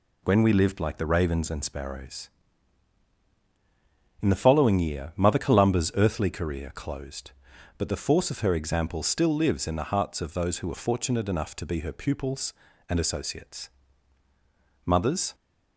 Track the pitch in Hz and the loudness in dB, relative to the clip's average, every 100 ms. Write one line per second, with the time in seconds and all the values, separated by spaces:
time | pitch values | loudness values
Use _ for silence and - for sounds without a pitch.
0 | _ _ - 101 113 101 95 - 80 - | _ _ 2 4 6 6 4 2 -6 -4
1 | 80 85 90 82 78 76 - 73 67 67 | 0 2 4 2 -2 -6 -6 -8 -8 -10
2 | 65 - - _ _ _ _ _ _ _ | -14 -16 -18 _ _ _ _ _ _ _
3 | _ _ _ _ _ _ _ _ _ _ | _ _ _ _ _ _ _ _ _ _
4 | _ _ 101 92 131 151 127 95 82 71 | _ _ 0 6 6 6 4 4 0 -4
5 | 73 - 101 123 - 107 98 90 80 - | -8 4 4 4 4 6 6 4 0 2
6 | 101 - 95 - 80 69 67 - - 69 | 2 2 -4 -2 -6 -6 -10 -12 -10 -10
7 | 69 - - - - - - _ 101 101 | -10 -16 -18 -20 -20 -20 -20 _ -4 -2
8 | - 160 - 127 101 82 78 82 82 82 | 2 2 2 -2 0 0 0 -2 -2 -4
9 | - - 165 151 156 85 - 78 73 101 | -6 0 0 2 0 -2 -4 -6 -2 -2
10 | 87 - 80 90 87 - 90 - - 120 | -2 -6 -6 -2 -2 -4 -6 -6 -4 -4
11 | - 120 98 85 76 - 67 85 76 - | -2 -2 -2 -4 -6 -10 -6 -4 -4 -6
12 | - 135 131 135 - _ _ _ _ 85 | -6 -4 -4 -6 -10 _ _ _ _ -2
13 | 82 76 69 - - - - _ _ _ | -2 -4 -8 -12 -16 -18 -18 _ _ _
14 | _ _ _ _ _ _ _ _ - 90 | _ _ _ _ _ _ _ _ 0 2
15 | 107 180 - - _ _ _ | 2 -2 -6 -12 _ _ _